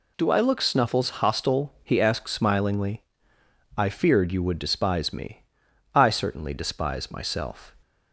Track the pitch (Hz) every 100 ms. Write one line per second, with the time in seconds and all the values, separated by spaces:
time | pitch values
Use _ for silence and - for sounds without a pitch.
0 | _ - 165 170 247 262 - 135 120 127
1 | 127 - 107 - - 131 147 _ - 110
2 | 110 117 - - 107 101 101 101 98 104
3 | _ _ _ _ _ _ _ - 101 -
4 | 175 117 87 95 90 85 - - 98 87
5 | - - - - _ _ _ _ _ 143
6 | 123 - 98 - 71 71 - - 76 67
7 | - - - - 67 - - - _ _
8 | _